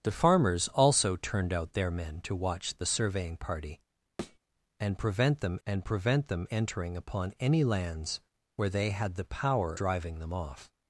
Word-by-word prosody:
The 110 - 0
farmers 130 - +5
also 135 -9 +6
turned 95 0 -2
out 85 -2 -3
their 95 -4 0
men 85 -1 -7
to 95 +3 -4
watch 95 0 -3
the 90 - -4
surveying 95 -5 0
party, 75 -3 -7 1.0
and 100 -2 -2
prevent 125 +8 +2
them 95 -2 -3
and 95 -2 -3
prevent 120 +7 +1
them 90 -1 -3
entering 105 -6 -2
upon 95 +2 -5
any 150 +4 +4
lands 85 -9 -2 0.4
where 100 -2 0
they 100 +2 0
had 100 -3 -3
the 95 - -4
power 120 - 0
driving 90 -4 -2
them 80 +1 -9
off. 90 -6 -8
95 Hz, 165 wpm, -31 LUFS, 85-110 Hz, 1.0 s, also